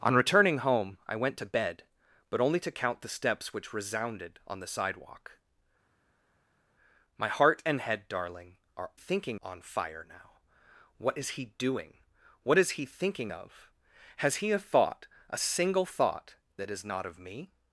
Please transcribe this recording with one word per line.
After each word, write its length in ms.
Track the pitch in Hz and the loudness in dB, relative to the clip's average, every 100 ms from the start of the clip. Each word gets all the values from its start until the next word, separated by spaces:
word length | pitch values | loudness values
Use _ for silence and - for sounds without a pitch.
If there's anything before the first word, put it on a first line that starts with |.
On 140 | - | 6
returning 440 | 123 123 196 196 143 | 6 6 6 6 2
home 380 | 135 120 95 98 - | 2 2 0 -8 -8
I 80 | |
went 220 | 110 131 - | -2 -2 -4
to 80 | |
bed, 380 | 104 117 98 87 _ _ _ _ _ | -4 -2 -2 -6 _ _ _ _ _
but 120 | 104 | 0
only 180 | 131 175 | 2 2
to 100 | 170 | -2
count 300 | - 123 120 | -2 -2 -2
the 140 | - | -10
steps 380 | - 123 107 - | -2 -2 -2 -4
which 200 | 107 - | -8 -6
resounded 640 | 107 101 110 117 104 85 - - | -8 -4 -4 -4 -6 -12 -14 -12
on 120 | 98 | -10
the 80 | 90 | -8
sidewalk. 720 | - 95 90 - - - - _ _ _ _ _ _ _ _ _ _ _ _ _ _ _ _ _ - | -4 -4 -4 -14 -18 -20 -20 _ _ _ _ _ _ _ _ _ _ _ _ _ _ _ _ _ -4
My 120 | 107 | -2
heart 340 | - 147 - | 6 6 6
and 160 | 165 139 | 0 -2
head, 280 | 117 107 - | 0 -4 -2
darling, 480 | 95 87 87 87 92 _ - | -6 -4 -10 -16 -20 _ -10
are 140 | 92 | -10
thinking 460 | - - 190 190 107 | -12 -2 -2 -2 -8
on 200 | 95 90 | -8 -12
fire 440 | - - 82 80 80 | -6 -4 -4 -8 -14
now. 240 | 85 - _ _ _ - - - _ | -20 -20 _ _ _ -20 -20 -20 _
What 200 | 123 147 | -2 -2
is 120 | 131 | -8
he 240 | - 120 - | -8 -10 -2
doing? 360 | 127 123 80 - _ _ - _ | 0 0 -6 -20 _ _ -20 _
What 160 | 120 165 | 4 6
is 140 | 180 | 4
he 140 | - 139 | -2 -8
thinking 460 | - 185 190 110 | -4 -4 -4 -8
of? 400 | 85 95 - - _ _ - - - | -8 -14 -20 -20 _ _ -20 -20 0
Has 200 | 143 - | 0 2
he 140 | 214 | 0
a 80 | 202 | 0
thought, 480 | - 131 95 - - - - | 4 6 6 0 -18 -20 -10
a 100 | - | -4
single 480 | - - 180 190 180 | -2 0 2 2 0
thought, 500 | - 117 78 - - _ - | 2 2 2 -12 -20 _ -12
that 140 | 98 | -8
is 140 | 98 | -8
not 220 | 104 95 92 | -6 -6 -6
of 140 | 85 | -10
me? 300 | 90 110 185 _ _ | -14 -14 -14 _ _